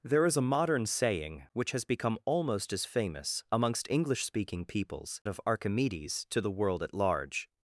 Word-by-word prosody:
There 150 +3 +5
is 170 -3 +5
a 145 - +4
modern 140 -2 +3
saying 95 - 0
which 125 +3 -1
has 125 -4 -1
become 115 -2 0
almost 110 - 0
as 100 - 0
famous 85 - -2
amongst 115 +1 +2
English 140 -3 +2
speaking 90 -5 -4
peoples 100 +1 -5
of - - -5
Archimedes 110 - 0
to - - +2
the 105 - -1
world 95 -3 0
at - - -7
large. - - 0
110 Hz, 170 wpm, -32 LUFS, 100-130 Hz, -, There